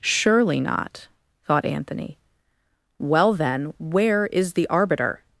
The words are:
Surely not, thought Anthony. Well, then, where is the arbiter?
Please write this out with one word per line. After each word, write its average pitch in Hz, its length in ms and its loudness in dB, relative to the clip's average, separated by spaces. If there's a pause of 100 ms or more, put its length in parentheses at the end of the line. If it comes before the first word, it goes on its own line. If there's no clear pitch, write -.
Surely 214 580 2
not, - 480 -4 (380)
thought 147 200 2
Anthony. 147 520 -6 (800)
Well, 160 360 2
then, 143 440 -2
where 208 500 0
is 185 260 -2
the 170 140 0
arbiter? 165 560 0 (160)